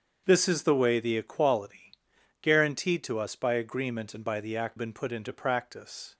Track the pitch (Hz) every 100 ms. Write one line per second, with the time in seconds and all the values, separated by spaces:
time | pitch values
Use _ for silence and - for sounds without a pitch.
0 | _ _ - 180 - 156 - 139 123 120
1 | 117 113 107 - 143 117 101 - - _
2 | _ _ _ _ 160 156 151 135 185 170
3 | - 110 104 - 127 120 113 127 131 113
4 | 107 110 110 107 104 110 113 - 113 107
5 | 127 117 107 - 135 123 - 113 107 -
6 | -